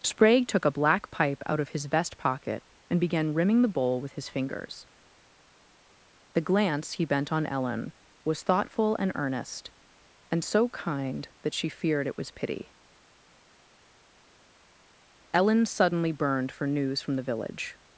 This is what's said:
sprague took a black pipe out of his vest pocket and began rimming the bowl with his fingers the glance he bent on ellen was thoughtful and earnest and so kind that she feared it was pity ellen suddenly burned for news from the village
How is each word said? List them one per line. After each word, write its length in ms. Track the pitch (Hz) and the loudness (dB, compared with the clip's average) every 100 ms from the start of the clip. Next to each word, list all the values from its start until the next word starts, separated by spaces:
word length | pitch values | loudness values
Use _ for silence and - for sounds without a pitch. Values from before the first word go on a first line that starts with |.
sprague 440 | - - 220 247 247 | -6 4 6 6 4
took 180 | 196 | 2
a 60 | 190 | 2
black 420 | 147 147 185 - | 2 2 2 -2
pipe 320 | - 147 139 | -2 0 0
out 140 | - 156 | -2 -2
of 100 | 143 | -2
his 180 | 151 143 | -4 0
vest 300 | 156 175 - | 0 -2 -2
pocket 460 | 135 131 - 107 - - _ | -2 -2 -4 -6 -8 -20 _
and 100 | 180 | 0
began 340 | 170 165 156 | 2 0 0
rimming 280 | 151 185 233 | 2 4 4
the 60 | 247 | 2
bowl 340 | 160 127 127 | 2 0 0
with 120 | 139 | -4
his 160 | - - | -8 -6
fingers 580 | 135 135 95 - - - _ _ _ _ _ _ _ _ _ _ _ _ _ _ | -4 -4 -6 -10 -16 -18 _ _ _ _ _ _ _ _ _ _ _ _ _ _
the 80 | - | -4
glance 520 | 156 196 202 147 - | 0 2 2 0 -4
he 120 | - | -4
bent 260 | 160 139 143 | 0 0 0
on 140 | 156 | -2
ellen 480 | 156 135 127 110 117 - _ _ | -2 -2 -2 -4 -6 -12 _ _
was 200 | 156 156 | -4 -2
thoughtful 520 | - 185 - - 214 220 | 0 0 0 -2 0 0
and 140 | 190 | -2
earnest 560 | - 139 127 - - - _ _ _ _ _ _ | -2 -2 -4 -6 -12 -16 _ _ _ _ _ _
and 120 | 165 | -4
so 260 | - 208 240 | 0 0 0
kind 580 | - - 143 135 143 - - | -2 -4 -4 -4 -6 -10 -6
that 120 | 151 | -6
she 160 | - 160 | -4 -6
feared 380 | - 160 147 135 | -2 0 0 -2
it 100 | - | -6
was 140 | 135 | -10
pity 400 | - - - - - _ _ _ - _ _ _ _ _ _ _ _ _ _ _ - _ _ _ _ _ _ _ _ - | -6 -6 -6 -10 -18 _ _ _ -20 _ _ _ _ _ _ _ _ _ _ _ -20 _ _ _ _ _ _ _ _ 0
ellen 320 | 170 196 220 | 2 4 4
suddenly 460 | 226 - 180 170 165 | 2 4 4 4 0
burned 400 | 151 143 135 131 | 0 0 2 -2
for 160 | - 143 | -2 -2
news 340 | 143 135 135 | 0 0 -2
from 140 | - | -2
the 80 | 135 | -2
village 560 | 127 113 - - - - - | -2 -4 -4 -6 -10 -12 -20